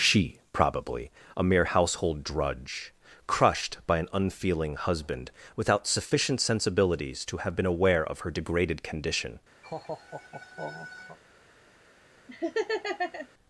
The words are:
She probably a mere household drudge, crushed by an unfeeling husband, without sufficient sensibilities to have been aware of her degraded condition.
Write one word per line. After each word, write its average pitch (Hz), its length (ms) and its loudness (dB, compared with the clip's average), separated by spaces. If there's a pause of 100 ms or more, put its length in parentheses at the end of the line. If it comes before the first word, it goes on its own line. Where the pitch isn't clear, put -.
She - 380 4 (120)
probably 65 600 0 (240)
a 95 80 0
mere 92 220 6
household 82 580 2
drudge, 69 720 -4 (340)
crushed - 580 2
by 85 140 4
an 80 140 -2
unfeeling 87 640 0
husband, 73 560 -4 (220)
without 107 320 2
sufficient - 520 0
sensibilities 90 840 2
to - 120 -6
have 90 180 -4
been 92 100 0
aware 87 400 4
of - 140 -6
her 92 100 -4
degraded 82 540 0
condition. 76 560 -6 (4000)